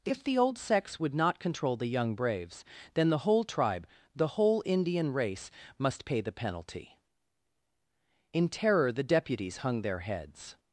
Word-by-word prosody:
If 270 0 -3
the 270 -2 0
old 250 0 +4
sex 215 -5 0
would 155 -3 -1
not 165 +3 +2
control 150 -8 -2
the 120 - -3
young 120 -2 -1
braves, 105 -8 -4 0.3
then 160 0 +5
the 155 -1 +3
whole 215 +7 +4
tribe, 90 - -1 0.3
the 160 -1 +2
whole 215 +6 +3
Indian 175 -5 +1
race, 105 -8 -3 0.3
must 135 -1 -2
pay 120 -7 -1
the 110 - -6
penalty. 100 -9 -9 1.3
In 170 +1 +3
terror 200 - +3
the 140 - -2
deputies 125 - 0
hung 125 -4 -2
their 95 -4 -3
heads. 80 -7 -9
140 Hz, 160 wpm, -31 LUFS, 110-180 Hz, 1.3 s, then